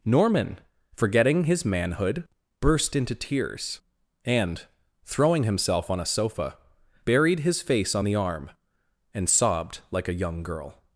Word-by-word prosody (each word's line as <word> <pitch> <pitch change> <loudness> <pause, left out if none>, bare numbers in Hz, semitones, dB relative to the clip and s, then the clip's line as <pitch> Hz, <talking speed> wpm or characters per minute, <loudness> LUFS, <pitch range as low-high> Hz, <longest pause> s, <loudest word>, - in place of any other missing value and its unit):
Norman, 185 - +3 0.4
forgetting 120 - +4
his 175 +1 +1
manhood, 95 - -2 0.3
burst 155 +2 +2
into 125 -3 -1
tears, 135 +4 -4 0.4
and 115 -9 -1 0.4
throwing 150 +1 +2
himself 95 -4 0
on 95 -1 -1
a 85 - -6
sofa, 110 +4 -2 0.5
buried 155 +8 +4
his 175 +3 +1
face 110 -9 +1
on 100 -1 -1
the 100 0 0
arm 90 -6 -3 0.6
and - - -3
sobbed - - +3
like 90 0 -3
a 90 - -2
young 85 -2 -5
girl. 80 -2 -10
110 Hz, 135 wpm, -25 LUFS, 95-150 Hz, 0.6 s, forgetting